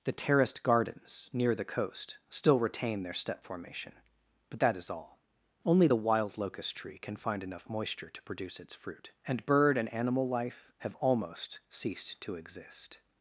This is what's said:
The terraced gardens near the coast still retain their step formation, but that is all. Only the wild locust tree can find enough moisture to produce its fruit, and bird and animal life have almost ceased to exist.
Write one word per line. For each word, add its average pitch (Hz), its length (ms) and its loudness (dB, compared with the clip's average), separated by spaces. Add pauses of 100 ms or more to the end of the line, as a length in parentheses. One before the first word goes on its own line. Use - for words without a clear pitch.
The 135 80 -2
terraced - 520 2
gardens - 680 2
near 123 220 2
the 107 100 -2
coast - 540 -6 (100)
still - 300 4
retain 113 460 -2
their 87 100 -6
step - 320 -6
formation, - 520 -12 (540)
but 113 120 -4
that 113 160 4
is 87 120 -4
all. 82 300 -10 (460)
Only 175 240 8
the 127 100 6
wild 110 400 2
locust 98 400 -4
tree 92 220 -12
can 104 180 -8
find 104 260 -2
enough 92 240 -10
moisture 107 440 -6
to - 120 -14
produce 92 380 -8
its - 140 -14
fruit, - 380 -12 (140)
and 120 200 -2
bird 143 320 6
and 113 160 -2
animal 123 340 0
life 120 500 -4
have - 180 -6
almost 113 640 0 (100)
ceased - 500 -4
to 98 140 -6
exist. - 640 -12 (220)